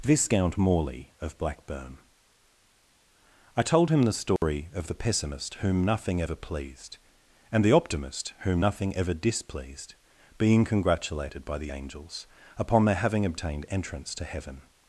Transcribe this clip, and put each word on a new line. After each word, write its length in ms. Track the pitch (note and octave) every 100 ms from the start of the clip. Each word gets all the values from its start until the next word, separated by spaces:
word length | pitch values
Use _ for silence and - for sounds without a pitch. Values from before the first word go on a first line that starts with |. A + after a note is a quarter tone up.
VISCOUNT 540 | A#2+ D3+ - G#2 F2+ F2+
MORLEY 560 | F#2+ F2 D2 B1+ C2 _
OF 160 | D#2+ -
BLACKBURN 600 | D#2+ D2 - C#2+ C2 C2+ _ _ _ _ _ _ _ _ _ _ _ _ _ _ _
I 60 | -
told 300 | - E3 E3+
him 100 | D#3
the 120 | A#2+
story 540 | - - F#2+ D#2+ D2 E2
of 140 | F#2 E2
the 80 |
pessimist 600 | - A#2+ G#2 D2 C#2 -
whom 300 | - G2 F#2
nothing 380 | F#2 A2 - F2+
ever 160 | D#2+ D#2+
pleased, 640 | - D#2 C#2 C2+ - - _ _ _ _ _
and 140 | A2
the 80 | G#2
optimist 600 | D#3 - D2+ C2+ - - -
whom 180 | G2 F2
nothing 360 | G2+ - G2
ever 200 | F#2 F2
displeased, 800 | E2 A#2 - - D2 C2 C#2 - - _ _ _ -
being 280 | A2 A2
congratulated 800 | A2 G#2+ F2+ E2 - D2+ C#2 D2
by 120 | C#2+ D2
the 140 | D2+
angels 580 | C2+ C#2 D2+ E2+ - - - - -
upon 280 | G#2+ A#2 G#2+
their 100 | F#2
having 280 | A#2 G#2
obtained 420 | G2 E2 E2 D2 -
entrance 460 | G2 F2 D#2 -
to 100 | -
heaven. 380 | E2+ D#2+ C#2+ C2+ - _